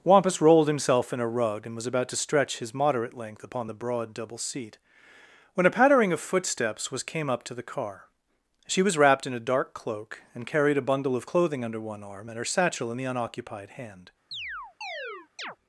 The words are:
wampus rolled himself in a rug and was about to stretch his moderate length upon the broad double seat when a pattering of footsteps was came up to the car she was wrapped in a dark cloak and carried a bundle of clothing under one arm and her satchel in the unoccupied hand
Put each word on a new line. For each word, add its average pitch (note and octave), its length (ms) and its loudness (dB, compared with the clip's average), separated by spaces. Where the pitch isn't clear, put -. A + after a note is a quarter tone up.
wampus F#3 380 6
rolled D#3 260 8
himself C3+ 460 0
in C3 60 -6
a A#2 80 -2
rug A2+ 400 -2
and A2+ 80 -10
was A2+ 100 -10
about B2 240 -2
to - 60 -8
stretch - 420 0
his A2+ 160 -10
moderate C3 420 0
length A2 280 -12
upon A2+ 240 -8
the A2+ 80 -10
broad A2+ 400 -6
double A2+ 240 -10
seat A2+ 400 -10
when F3+ 120 4
a F3 40 8
pattering A#3+ 420 6
of D3+ 80 0
footsteps - 680 -2
was B2+ 120 -6
came D#3 260 -6
up B2 160 -2
to - 100 -12
the A#2+ 80 -10
car G#2 420 -10
she - 160 0
was F#3 140 2
wrapped C#3+ 300 6
in C3 80 -6
a A#2+ 60 -6
dark B2+ 340 -2
cloak - 480 -10
and A#2+ 120 -12
carried D3 320 2
a C3+ 40 0
bundle C3+ 340 0
of A#2 100 -4
clothing D3+ 380 0
under A2+ 160 -6
one G#2 240 -10
arm G2+ 260 -14
and A2+ 100 -12
her A#2+ 60 -6
satchel D#3+ 480 0
in A#2 60 -6
the C3 80 -6
unoccupied A#2 680 -8
hand G2+ 380 -16